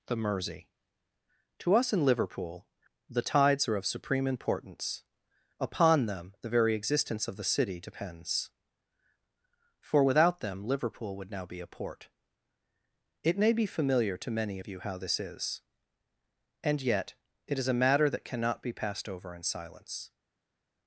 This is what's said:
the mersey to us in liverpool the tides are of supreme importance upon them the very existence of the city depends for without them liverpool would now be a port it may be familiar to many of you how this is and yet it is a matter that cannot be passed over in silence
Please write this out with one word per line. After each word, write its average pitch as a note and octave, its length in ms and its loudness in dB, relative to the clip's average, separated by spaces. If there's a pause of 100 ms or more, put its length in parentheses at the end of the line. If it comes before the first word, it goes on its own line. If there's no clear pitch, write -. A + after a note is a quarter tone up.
the A#2+ 100 0
mersey F#2+ 540 -2 (880)
to F3 160 4
us B3 180 4
in E3+ 120 4
liverpool F#2+ 640 2 (420)
the A#2+ 120 0
tides C#3 460 4
are A2 80 2
of G2 100 -2
supreme - 400 -2
importance - 800 -4 (560)
upon D#3 480 4
them F#2 340 -8
the A2+ 80 -8
very A2+ 240 4
existence A2 540 -2
of G2 100 -8
the G2 80 -6
city G2+ 340 0
depends F2 720 -8 (1300)
for C#3+ 240 2
without D3+ 360 4
them G2 260 -6
liverpool A#2 520 -4
would G2 140 -10
now F#2+ 140 -6
be F2+ 140 -10
a F2 80 -8
port - 420 -10 (1120)
it E3+ 140 0
may G#3+ 160 4
be A3 120 2
familiar B2+ 520 0
to - 140 -6
many G#2+ 280 -2
of F#2+ 100 -8
you F#2+ 140 -8
how F#2+ 180 -6
this F#2+ 200 -4
is - 440 -8 (1000)
and D3+ 200 0
yet G#2+ 320 0 (320)
it C#3 120 -2
is B2+ 100 0
a B2 120 2
matter C#3+ 280 4
that - 160 -4
cannot A#2 360 -2
be A#2+ 120 -6
passed - 360 -6
over F#2 260 -8
in F2 80 -12
silence E2+ 680 -10 (760)